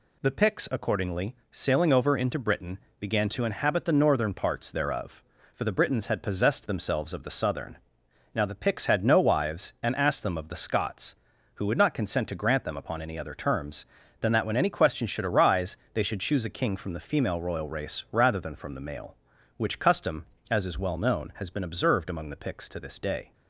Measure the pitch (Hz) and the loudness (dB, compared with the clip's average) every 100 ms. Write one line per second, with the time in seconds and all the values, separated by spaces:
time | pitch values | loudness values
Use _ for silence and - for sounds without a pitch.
0 | _ _ 135 - 214 - - 120 - 101 | _ _ -2 4 2 2 -4 -2 0 0
1 | 90 87 98 - _ - - 135 170 131 | 0 -2 -4 -6 _ -2 2 4 6 6
2 | 131 135 127 147 107 101 87 92 _ _ | 4 2 0 0 -2 -2 -4 -10 _ _
3 | 101 107 104 - 117 101 147 147 - 147 | 0 2 2 0 -2 0 0 0 2 4
4 | 151 131 107 92 92 73 - 82 71 65 | 4 4 0 0 -2 -2 -4 -4 -2 -4
5 | - - _ _ _ - 110 92 202 123 | -6 -16 _ _ _ -4 -2 2 2 0
6 | - 98 - 92 123 - - 95 - 78 | 0 -2 -2 2 2 2 -4 -2 0 -2
7 | 76 85 - - 107 80 - - _ _ | -2 -8 -4 0 0 -2 -8 -16 _ _
8 | _ _ _ 113 101 101 202 - - 104 | _ _ _ -2 -2 0 0 0 2 4
9 | 104 165 135 78 76 82 - _ 117 - | 6 6 6 2 0 -4 -8 _ -2 2
10 | 143 - 101 82 80 - - 110 78 - | 0 0 -2 -4 -4 -6 -2 0 -2 -4
11 | - - _ _ _ - 104 123 202 - | -8 -8 _ _ _ -4 -2 2 2 2
12 | 104 131 113 92 107 131 - 73 - 80 | -2 -2 -2 -2 0 0 -2 -8 -6 -8
13 | 80 80 76 71 143 107 73 - - - | -6 -8 -8 -4 0 0 -2 -8 -12 -20
14 | - _ 113 113 95 110 196 - 156 - | -20 _ 2 2 2 0 0 4 4 4
15 | 110 - 92 110 156 95 90 - _ 113 | -4 -2 0 4 4 4 0 -6 _ -2
16 | 101 101 - 143 110 - 120 95 98 85 | -2 -2 0 0 0 -2 -2 -2 -4 -8
17 | - 151 113 87 87 82 76 76 76 - | -2 0 0 0 -2 -2 -4 -6 -4 -6
18 | - 110 127 98 80 71 73 67 71 65 | -2 4 4 2 -6 -10 -10 -8 -8 -8
19 | 53 _ _ _ _ _ 107 - 175 170 | -12 _ _ _ _ _ -4 2 2 2
20 | - 80 - _ _ 110 92 82 92 82 | -2 -6 -10 _ _ -2 0 -4 -4 0
21 | 113 92 - - 92 104 87 87 165 113 | 0 0 -4 -8 -8 -6 -6 0 2 2
22 | 82 82 76 71 - - - 90 - - | 0 -8 -8 -8 -8 -8 -8 -8 -10 -6
23 | 98 78 - _ | -4 -4 -8 _